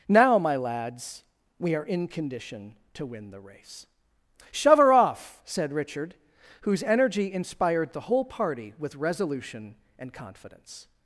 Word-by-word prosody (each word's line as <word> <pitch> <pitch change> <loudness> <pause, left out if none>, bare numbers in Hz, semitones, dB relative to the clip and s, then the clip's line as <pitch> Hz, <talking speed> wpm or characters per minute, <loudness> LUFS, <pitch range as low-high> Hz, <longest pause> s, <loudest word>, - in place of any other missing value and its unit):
"Now, 230 +3 +7
my 155 -7 0
lads, 120 -1 -7 0.4
we 170 -2 -1
are 150 -1 -5
in 175 -1 -4
condition 120 -9 -10 0.2
to 150 - -9
win 110 -6 -14
the 95 - -18
race. 100 0 -19 0.6
Shove 300 +1 +6
her 280 -2 +8
off," 245 -5 +3
said 150 - -4
Richard, 150 +3 -7 0.5
whose 200 -3 -1
energy 215 -4 +1
inspired 175 -3 -2
the - - -9
whole 255 +3 0
party 140 - -6
with 145 -1 -9
resolution 140 - -6 0.2
and 130 0 -15
confidence. - - -18
155 Hz, 140 wpm, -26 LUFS, 120-200 Hz, 0.6 s, her